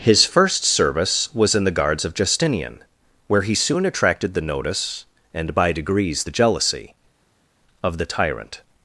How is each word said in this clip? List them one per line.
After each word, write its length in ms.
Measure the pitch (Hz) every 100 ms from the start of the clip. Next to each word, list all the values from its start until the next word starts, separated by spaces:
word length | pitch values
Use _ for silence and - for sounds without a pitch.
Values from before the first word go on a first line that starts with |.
His 240 | - 104
first 400 | - 170 190 -
service 640 | - - 78 71 92 - -
was 220 | 113 104
in 100 | 107
the 140 | 95 82
guards 260 | 73 78
of 100 | 85
Justinian, 640 | - 95 - 165 107 62 58 _ _ _ _ _
where 160 | 104
he 100 | 98
soon 320 | 104 - 165
attracted 480 | 185 - 95 85 98
the 80 | 92
notice, 640 | 78 69 67 98 - - - _ _
and 220 | 82 80
by 180 | 82 87
degrees 520 | 80 76 98 95 73
the 100 | -
jealousy, 640 | 76 117 87 - 67 - _ _ _ _ _ _ _ _ _
of 160 | 92 85
the 80 | 82
tyrant. 560 | - 85 57 53 - _ _